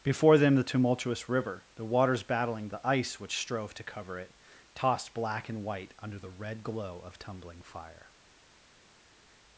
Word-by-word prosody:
Before 155 +3 +7
them 145 -2 +7
the 130 - +4
tumultuous 125 -2 0
river, 130 +1 -2
the 115 - -9
waters 125 +2 +3
battling 115 -4 -2
the 105 - -10
ice 130 -1 0
which 100 -2 -4
strove 110 -4 -4
to 115 - -13
cover 95 -5 -10
it, 90 0 -13 0.4
tossed 130 -2 -1
black 110 0 -4
and 110 -2 -7
white 100 -2 -8
under 105 -2 -11
the 95 - -14
red 105 +4 -11
glow 105 -6 -8
of 90 +2 -17
tumbling 90 -4 -15
fire. - - -17
110 Hz, 165 wpm, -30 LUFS, 100-125 Hz, 0.4 s, Before